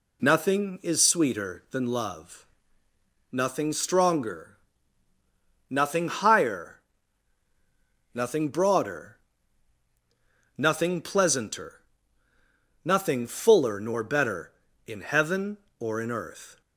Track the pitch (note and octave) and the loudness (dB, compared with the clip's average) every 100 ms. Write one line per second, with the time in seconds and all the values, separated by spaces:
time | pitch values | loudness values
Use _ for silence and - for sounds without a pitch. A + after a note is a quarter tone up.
0 | _ _ C3+ D#3 - G3 G3+ F#3 - D3+ | _ _ 2 4 2 -2 -4 -8 -4 2
1 | - F3 C#3+ G#2 G2 F2 _ C3+ B2 A#2+ | 2 2 0 0 -6 -10 _ -6 -4 -4
2 | G#2+ E2 - - _ _ _ _ _ _ | -6 -10 -18 -20 _ _ _ _ _ _
3 | _ _ _ B2+ B2+ C#3+ D3+ D3 - F#3 | _ _ _ -4 -2 -2 -4 -4 0 4
4 | F3+ E3 A2+ E2 - _ _ _ _ _ | 4 2 -2 -10 -16 _ _ _ _ _
5 | _ _ _ _ _ _ _ C3+ C#3+ E3 | _ _ _ _ _ _ _ 0 0 0
6 | E3+ - G3+ G#3+ C3 F#2 D#2+ - _ _ | -2 0 4 6 4 -4 -12 -20 _ _
7 | _ _ _ _ _ _ _ _ _ _ | _ _ _ _ _ _ _ _ _ _
8 | _ A#2+ B2 D#3 D3+ C#3 F#3+ F#3 G#2+ E2 | _ -6 -4 -2 -2 0 2 2 0 -8
9 | D#2 _ _ _ _ _ _ _ _ _ | -16 _ _ _ _ _ _ _ _ _
10 | _ _ _ _ _ - D3+ D3+ E3+ F3+ | _ _ _ _ _ 0 0 2 -2 -2
11 | - G3 F3+ C3+ G#2 - D2+ _ _ _ | -2 2 2 0 -4 -10 -14 _ _ _
12 | _ _ _ _ _ _ _ _ D3+ F#3+ | _ _ _ _ _ _ _ _ 0 0
13 | F3+ C3 A#2 - - G#3 B2 G2+ A2 A#2 | 2 -2 -4 0 6 6 4 -4 -4 -6
14 | G#2+ D3 B2 F#2 - _ _ _ - G#2 | -2 0 0 -4 -10 _ _ _ -16 -14
15 | - D3+ D#3 F#3+ G3+ G#3 _ _ A2+ A2 | 0 0 2 -2 -4 -10 _ _ -4 -4
16 | A2+ A#2 E2 - - - _ | -4 -6 -8 -14 -20 -20 _